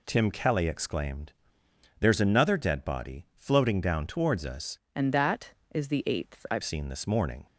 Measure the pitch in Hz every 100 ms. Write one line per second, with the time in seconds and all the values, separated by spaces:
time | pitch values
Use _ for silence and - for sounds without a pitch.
0 | - 117 107 - 131 107 82 76 - 80
1 | 71 71 76 _ _ _ _ _ _ _
2 | 110 104 101 110 160 196 95 71 - 65
3 | 58 67 - _ - 139 120 98 87 80
4 | 76 - 165 101 73 65 - - _ 147
5 | 139 139 147 196 - _ _ 156 139 147
6 | - 104 - - - 110 - 78 69 67
7 | - 110 80 64 -